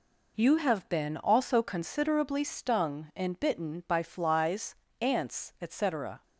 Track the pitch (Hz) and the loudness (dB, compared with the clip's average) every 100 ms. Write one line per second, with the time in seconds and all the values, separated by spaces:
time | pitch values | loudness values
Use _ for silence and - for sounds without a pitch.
0 | _ _ _ - 240 311 302 202 - 160 | _ _ _ 2 4 4 2 0 0 -2
1 | 147 151 - 233 - 233 226 180 165 - | -2 -2 4 2 4 2 2 -4 -4 -2
2 | 294 302 294 285 285 - - 220 160 143 | 0 0 0 -2 -4 -6 0 2 0 -2
3 | 156 - 185 180 302 233 160 165 - 170 | -10 -4 -4 0 -2 0 -4 -6 -2 -2
4 | 165 - 165 160 160 208 - - _ _ | -2 -2 0 2 2 -2 -8 -14 _ _
5 | 247 233 131 - - _ 170 - 202 156 | 0 0 -2 -8 -14 _ -12 -4 -4 -2
6 | 117 110 _ | -6 -10 _